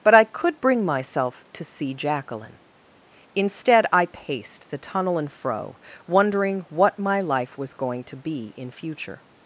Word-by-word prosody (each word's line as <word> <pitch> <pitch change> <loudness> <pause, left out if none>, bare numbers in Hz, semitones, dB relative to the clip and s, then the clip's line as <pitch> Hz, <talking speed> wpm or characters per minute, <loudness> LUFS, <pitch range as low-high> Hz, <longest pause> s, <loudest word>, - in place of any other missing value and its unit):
But 215 - +7
I 220 -1 +13
could 310 +9 -2
bring 255 -5 +3
myself 130 -4 -2
to - - -8
see 145 -3 -6
Jacqueline. 135 -6 -5 0.8
Instead, 200 +4 +5
I 180 -1 +6
paced - - -9
the - - -5
tunnel 185 -3 -2
and 150 -2 -4
fro, - - -6 0.3
wondering 195 +1 +3
what 195 +6 +3
my 195 0 +1
life 135 -8 -2
was 140 -1 -7
going 125 -1 -5
to 140 - -12
be 130 -6 -8
in 125 -1 -11
future. 160 +3 -10
165 Hz, 160 wpm, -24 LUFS, 135-200 Hz, 0.8 s, I